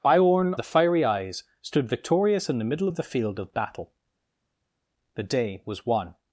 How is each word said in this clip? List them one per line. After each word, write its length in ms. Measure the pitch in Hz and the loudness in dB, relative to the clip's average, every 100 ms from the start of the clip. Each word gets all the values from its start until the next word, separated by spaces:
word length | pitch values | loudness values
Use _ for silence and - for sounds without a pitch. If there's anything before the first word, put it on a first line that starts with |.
Biorn 520 | 139 170 180 185 185 180 | 4 6 6 4 2 -2
the 60 | |
Fiery 400 | - 160 170 170 | 0 2 4 4
Eyes 400 | 127 101 95 90 _ _ | 2 0 -4 -10 _ _
stood 260 | - 147 120 | -2 -2 0
victorious 600 | 120 - 170 208 202 - | -4 0 2 2 0 -2
in 80 | 127 | -2
the 60 | |
middle 220 | 110 156 | -2 -2
of 120 | 190 170 | -4 -4
the 60 | |
field 360 | - 131 107 98 | -4 -2 -2 -4
of 140 | 95 | -6
battle. 400 | 117 104 - - _ _ _ _ _ _ _ _ _ _ _ _ | -6 -6 -10 -16 _ _ _ _ _ _ _ _ _ _ _ _
The 80 | - | -12
day 400 | 98 131 110 95 | -4 -2 -4 -8
was 220 | - 101 - | -12 -8 -2
won. 300 | 113 90 - _ | -2 -2 -16 _